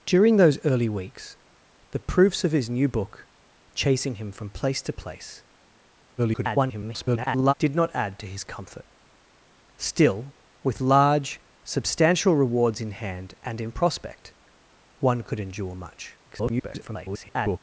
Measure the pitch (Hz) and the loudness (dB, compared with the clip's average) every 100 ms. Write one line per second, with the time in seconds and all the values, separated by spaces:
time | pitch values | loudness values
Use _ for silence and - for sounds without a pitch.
0 | - 180 220 214 170 139 151 127 117 104 | 2 4 6 8 6 6 0 2 0 -2
1 | 92 - - - _ _ _ _ _ - | -8 -12 -20 -20 _ _ _ _ _ -8
2 | - - 190 - 165 151 117 120 139 117 | -2 4 4 4 0 0 -2 0 0 0
3 | 98 - - _ _ _ _ - 143 131 | -4 -10 -20 _ _ _ _ -2 0 2
4 | 139 107 107 - 104 - 135 135 - - | 0 -6 -10 -10 -12 -4 -4 -2 -6 -8
5 | - - - - _ _ _ _ _ _ | -12 -14 -16 -20 _ _ _ _ _ _
6 | _ - 117 110 107 110 131 107 107 110 | _ -2 0 0 0 0 0 -4 -10 -6
7 | - 117 127 127 135 139 147 151 170 127 | -2 -2 -2 0 2 2 0 0 0 -2
8 | 104 98 95 95 - - 95 - - _ | -6 -8 -12 -12 -12 -14 -14 -16 -20 _
9 | _ _ _ _ _ _ _ _ - - | _ _ _ _ _ _ _ _ -8 4
10 | 143 98 139 - _ _ 135 - 131 139 | 4 4 -10 -18 _ _ -4 -2 4 6
11 | 143 147 143 - _ _ - 143 - - | 6 2 -2 -12 _ _ -6 -4 -4 2
12 | 160 - 196 151 131 120 120 107 110 98 | 4 4 4 4 4 4 2 0 -8 -6
13 | 107 90 92 - 127 113 113 - 170 - | -8 -8 -12 -12 -10 -8 -8 -2 -2 -2
14 | - - - _ _ _ _ _ _ _ | -12 -16 -20 _ _ _ _ _ _ _
15 | 131 123 110 107 98 95 95 92 87 - | 0 0 -4 -6 -6 -6 -8 -8 -14 -16
16 | - - _ - 110 120 - - - 107 | -18 -20 _ -4 -2 -2 -4 -12 -10 -10
17 | 95 98 - 131 104 92 | -8 -10 -6 -4 -2 -2